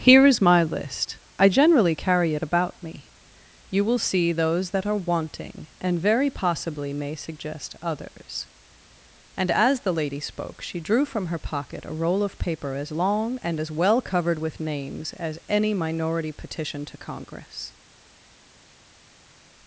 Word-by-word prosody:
"Here 260 +2 +11
is 275 -6 +7
my 175 -2 +7
list; 145 -5 -4 0.2
I 195 - +8
generally 245 - +6
carry 175 0 +2
it 150 - -2
about 175 +4 -1
me. 160 -4 -13 0.6
You 195 +1 +2
will 240 +4 +2
see 175 -5 +2
those 170 +2 0
that 195 +1 -1
are 210 - +1
wanting, 170 -5 -4
and 180 -2 0
very 230 +9 +3
possibly 160 - -3
may 145 +1 -5
suggest 155 0 -9
others." 165 -4 -7 0.9
And 185 -2 0
as 250 +6 +4
the 190 - 0
lady 150 -4 -2
spoke - - -8
she 175 - -6
drew 220 - +2
from 220 -10 -4
her 165 0 -4
pocket 145 -2 -7
a - - -8
roll 170 +5 0
of 200 - -4
paper 150 -5 -4
as 145 +2 -6
long, 210 +9 0
and 165 -2 -2
as 155 0 -4
well 195 +10 +4
covered 170 -6 0
with 160 0 -5
names 150 0 -5
as 160 -3 -5
any 210 +1 +2
minority 160 -2 -2
petition 150 -1 -7
to - - -14
Congress. - - -11
170 Hz, 155 wpm, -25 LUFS, 155-200 Hz, 0.9 s, Here